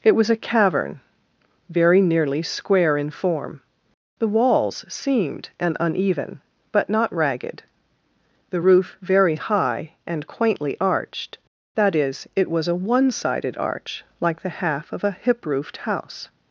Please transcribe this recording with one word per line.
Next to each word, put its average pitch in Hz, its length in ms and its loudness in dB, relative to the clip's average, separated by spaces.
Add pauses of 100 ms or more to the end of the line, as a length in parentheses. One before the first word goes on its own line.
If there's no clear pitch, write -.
It 214 120 6
was 214 160 2
a 226 40 4
cavern, 185 640 0 (680)
very 170 320 4
nearly 160 400 2
square 165 560 0
in 147 140 -4
form; 147 500 -4 (560)
the 226 100 0
walls 202 600 2
seamed 196 720 -4
and 170 200 0
uneven, 165 600 -2 (320)
but - 180 0
not 220 240 -2
ragged; 143 480 -4 (880)
the 180 120 -4
roof 185 420 4
very 185 340 2
high 151 560 -2 (160)
and 160 220 -6
quaintly 220 520 -2
arched, - 600 -4 (340)
that 202 220 2
is, 139 400 -2
it 190 140 2
was 160 180 -2
a 175 80 0
one 240 340 2
sided 131 480 -4
arch, - 480 -6 (140)
like 170 220 -2
the 185 80 -6
half 160 440 -4
of 180 100 -6
a 202 80 0
hip 240 360 -2
roofed 143 300 -4
house. - 520 -8 (220)